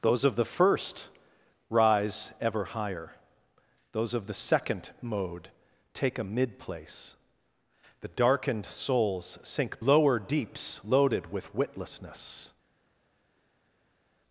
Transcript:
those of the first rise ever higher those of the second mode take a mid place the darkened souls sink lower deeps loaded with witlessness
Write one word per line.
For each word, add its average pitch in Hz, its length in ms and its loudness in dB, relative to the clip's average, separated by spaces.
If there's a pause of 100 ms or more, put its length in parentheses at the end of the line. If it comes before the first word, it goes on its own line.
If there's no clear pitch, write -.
those 117 240 2
of 127 100 4
the 110 100 2
first - 640 2 (600)
rise 110 720 4
ever 107 240 0
higher 98 480 -6 (800)
those 110 200 0
of 104 140 -4
the 104 60 -6
second - 580 0 (100)
mode 95 480 -4 (440)
take - 260 -2
a 113 40 -4
mid 110 340 -2
place - 580 -12 (840)
the 104 60 -8
darkened 120 580 2
souls 107 760 0
sink - 360 -4
lower 139 400 4
deeps - 680 -4
loaded 113 480 2
with 95 220 -8
witlessness - 1000 -8 (1800)